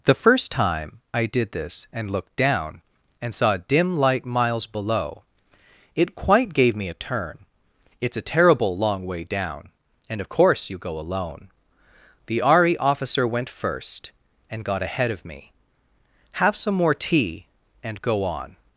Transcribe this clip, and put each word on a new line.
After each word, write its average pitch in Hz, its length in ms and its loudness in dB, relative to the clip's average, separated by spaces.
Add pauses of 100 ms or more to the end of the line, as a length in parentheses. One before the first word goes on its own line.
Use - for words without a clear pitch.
The 135 100 6
first - 360 4
time 85 480 -2 (140)
I 117 140 0
did 113 240 -2
this - 420 -6
and 113 160 -6
looked 98 260 -6
down 123 460 -2 (400)
and 120 140 -4
saw 107 240 2
dim 170 400 0
light 131 260 2
miles 120 420 -2
below, 101 580 -4 (720)
it 170 220 0
quite 208 380 2
gave 123 200 4
me 101 140 -6
a 85 60 -8
turn. 92 460 -8 (600)
It's 123 160 -4
a 110 60 -4
terrible 127 560 4
long 98 280 0
way 87 180 -6
down, 87 480 -6 (360)
and 107 140 -6
of 92 80 -6
course - 420 4
you 92 80 -8
go 82 220 -6
alone; 87 500 -8 (760)
the 113 140 0
R 156 220 6
E 170 120 2
officer 135 500 0
went 120 240 -4
first, - 640 -8 (380)
and 110 140 -8
got 98 200 -2
ahead 120 260 -2
of 98 140 -8
me." 73 280 -16 (800)
"Have 196 240 2
some 202 200 0
more 170 180 2
tea, 98 540 0 (340)
and 110 180 -8
go 107 220 0
on." 80 360 -4 (180)